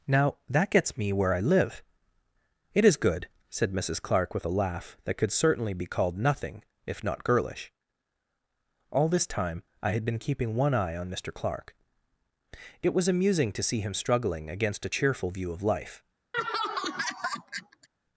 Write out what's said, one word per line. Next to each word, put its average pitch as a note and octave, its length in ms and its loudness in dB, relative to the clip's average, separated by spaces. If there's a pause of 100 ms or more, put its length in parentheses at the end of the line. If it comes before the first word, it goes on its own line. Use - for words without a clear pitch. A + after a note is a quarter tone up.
Now, C#3 280 4 (140)
that D#3 220 2
gets - 260 4
me G#2 160 0
where G2 180 4
I F2+ 100 2
live!" B2+ 420 2 (880)
"It G#3 120 4
IS F#3+ 120 8
good!" F2 300 0 (240)
said G2+ 200 0
Missus F#2 280 -2
Clark F#2 340 0
with G2 140 -4
a F2 100 0
laugh F#2 480 -2
that - 120 -4
could G#2 160 -2
certainly A2+ 420 0
be F2+ 120 -4
called F2+ 320 -2
nothing A#2+ 460 -2 (220)
if - 180 -8
not - 220 -4
girlish. - 480 -2 (1200)
All D3+ 180 2
this E3+ 160 2
time E2+ 360 -4 (200)
I G#2+ 100 0
had A2 140 -2
been A2+ 140 -2
keeping A#2+ 360 -2
one C#3 180 2
eye F2+ 220 0
on F2+ 140 -6
Mister - 240 -8
Clark. - 420 -6 (1040)
It E3 120 2
was F#3 160 2
amusing F3+ 420 2
to G2+ 120 -4
see A#2 180 -2
him G2+ 120 -4
struggling F2+ 560 -2
against G#2 360 -2
a - 100 -4
cheerful C3 380 0
view F#2 180 -6
of E2+ 140 -8
life. G2+ 400 -2 (2250)